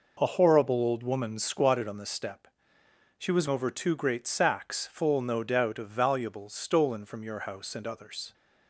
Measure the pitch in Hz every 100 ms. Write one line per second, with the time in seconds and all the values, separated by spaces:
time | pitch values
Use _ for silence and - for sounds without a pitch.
0 | _ - 139 - 180 156 131 123 120 117
1 | 120 131 113 110 - - 135 123 107 101
2 | 101 - 107 98 _ _ _ _ _ _
3 | _ _ - 180 147 135 127 - 180 151
4 | 139 120 - - 165 98 - - - -
5 | 156 139 123 117 113 123 117 110 104 107
6 | 127 135 113 101 104 - - 170 147 110
7 | 104 113 110 107 - 98 - 113 110 110
8 | 107 - - _ _ _